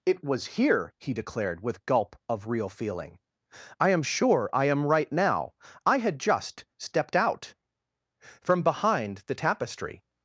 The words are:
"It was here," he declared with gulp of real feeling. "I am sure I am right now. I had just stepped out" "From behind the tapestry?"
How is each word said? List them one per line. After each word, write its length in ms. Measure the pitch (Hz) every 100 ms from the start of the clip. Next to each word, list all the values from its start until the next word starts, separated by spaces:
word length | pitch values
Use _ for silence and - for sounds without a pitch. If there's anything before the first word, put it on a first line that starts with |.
"It 200 | - 185
was 340 | 143 131 - -
here," 380 | 277 127 82 _
he 160 | -
declared 500 | 117 - 117 98 85
with 220 | 117 110 -
gulp 280 | 127 104 - -
of 180 | 113 107
real 220 | 117 98
feeling. 480 | - 107 87 78 92 _ _ _ - - -
"I 100 | 180
am 140 | 180
sure 440 | 139 - 254 160 104
I 120 | -
am 200 | 139 143
right 260 | 147 156 151
now. 440 | 156 190 92 65 _ - - -
I 100 | 262
had 220 | 220 143
just 460 | - 147 - - - _
stepped 400 | - 160 - 175
out" 380 | 226 - - _ _ _ _ _ _ _
"From 420 | - - - 180
behind 600 | 165 139 214 185 104 98 -
the 80 | 127
tapestry?" 680 | 160 208 - - 85 - _ _